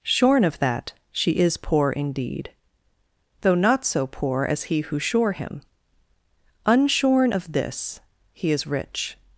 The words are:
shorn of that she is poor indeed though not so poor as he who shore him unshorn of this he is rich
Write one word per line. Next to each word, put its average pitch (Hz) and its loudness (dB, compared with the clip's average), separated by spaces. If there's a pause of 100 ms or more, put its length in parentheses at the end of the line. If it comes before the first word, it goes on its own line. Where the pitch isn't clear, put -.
shorn 262 4
of 165 0
that 127 -2 (180)
she - -2
is 175 2
poor 147 0
indeed 139 -6 (920)
though 185 4
not 220 2
so 135 -2
poor 131 -2
as - -2
he 156 -2
who 147 -6
shore 226 0
him - -10 (1040)
unshorn 262 4
of 170 -4
this - -4 (320)
he - -2
is 147 0
rich - -6 (180)